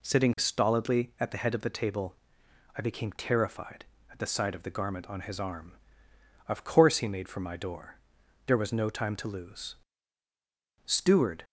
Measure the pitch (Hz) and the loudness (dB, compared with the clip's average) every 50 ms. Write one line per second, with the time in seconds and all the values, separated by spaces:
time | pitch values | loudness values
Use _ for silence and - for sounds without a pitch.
0 | - - - 135 127 123 120 - - - - - 107 107 113 117 110 - 127 120 | -2 2 4 4 6 4 4 2 -2 -2 2 2 4 4 4 2 2 2 2 2
1 | 120 120 _ _ 120 - - - - 120 117 110 - 120 - - 117 107 98 104 | 0 -2 _ _ -4 -4 -4 -2 -2 0 -2 0 -4 -4 -4 -2 -4 -2 -2 -2
2 | 95 92 - _ _ _ _ _ _ _ - _ _ _ _ - 104 117 - - | -6 -6 -8 _ _ _ _ _ _ _ -20 _ _ _ _ -4 -4 -4 -4 -4
3 | 123 104 - - - - 123 117 110 98 - - - - - - - - _ _ | -6 -6 -6 -8 -2 0 2 2 2 0 -2 -12 -14 -14 -14 -18 -20 -20 _ _
4 | _ - - - 107 - - - 107 101 90 85 - - 90 - 98 101 95 90 | _ -20 -10 -8 -6 -4 -2 -2 -2 -2 -4 -6 -10 -8 -6 -4 -4 -4 -4 -6
5 | 90 - 101 92 - - 98 95 101 95 87 82 82 87 - - _ _ - - | -8 -10 -10 -10 -8 -8 -6 -4 -4 -6 -6 -8 -12 -16 -20 -20 _ _ -20 -20
6 | - - - _ - _ _ - - - 110 - - - - 165 160 156 - - | -20 -20 -20 _ -20 _ _ -18 -6 -6 -6 -6 -6 4 8 8 8 8 6 2
7 | 120 107 98 92 90 - - 101 92 87 87 85 98 92 87 - - - - - | -2 -4 -4 -6 -8 -8 -8 -6 -6 -6 -6 -6 -6 -8 -8 -10 -14 -18 -20 -20
8 | _ _ _ _ _ _ _ _ _ - 131 110 107 - 120 113 110 110 - - | _ _ _ _ _ _ _ _ _ 0 2 2 2 0 0 0 0 -2 -2 -2
9 | 117 104 107 - - 110 101 95 87 87 - - - - - - _ _ _ _ | -4 -4 -4 -4 -6 -8 -8 -8 -10 -12 -14 -14 -14 -14 -14 -16 _ _ _ _
10 | _ _ _ _ _ _ _ _ _ _ _ _ _ _ _ _ _ - - - | _ _ _ _ _ _ _ _ _ _ _ _ _ _ _ _ _ -4 -4 2
11 | - 175 196 185 131 98 82 76 - _ | 6 6 6 6 6 2 0 -6 -12 _